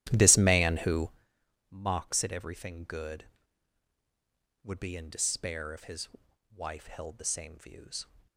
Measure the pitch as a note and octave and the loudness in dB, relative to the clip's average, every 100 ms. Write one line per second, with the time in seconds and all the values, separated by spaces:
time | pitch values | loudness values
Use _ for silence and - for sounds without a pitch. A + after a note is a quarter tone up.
0 | - A2 G2+ - G2 F2+ E2 E2 F2+ E2 | 2 6 8 10 8 8 6 2 0 0
1 | D#2+ - _ _ _ _ _ F#2+ G2 F2 | -2 -8 _ _ _ _ _ -8 -4 -4
2 | - - F#2+ F2+ E2 F2+ F#2+ E2+ E2 D#2+ | -2 -2 -2 -6 -8 -12 -12 -12 -10 -8
3 | D#2+ D#2 - _ _ _ _ _ _ _ | -8 -10 -16 _ _ _ _ _ _ _
4 | _ _ _ _ _ _ G#2+ F#2 F#2+ F2 | _ _ _ _ _ _ -12 -8 -8 -10
5 | D#2+ - - - F2+ E2 D#2 D#2 - E2 | -10 -4 -4 -4 -6 -8 -10 -12 -12 -12
6 | - - _ _ _ G2+ D#2+ D#2 - - | -12 -16 _ _ _ -12 -10 -10 -14 -12
7 | D#2+ - - - D#2 D#2+ - - - - | -12 -8 -6 -6 -10 -16 -18 -20 -14 -12
8 | - - _ | -12 -20 _